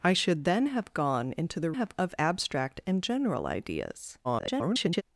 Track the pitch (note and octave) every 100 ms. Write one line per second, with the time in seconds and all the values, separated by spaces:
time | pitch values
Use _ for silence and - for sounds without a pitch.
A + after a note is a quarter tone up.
0 | F3 F#3 - E3 C#3+ G3 C#4+ B3+ - -
1 | C#3+ C3 B2+ - E3+ - E3 D#3+ A3 -
2 | F3+ - D#3 F#3 - C#3+ C3 - - F#3
3 | F#3 B3+ C4 C3+ C#2 E2+ - D#2 G1+ -
4 | - - B2+ A#2+ - C4 E3+ A#3+ F3 F#3
5 | -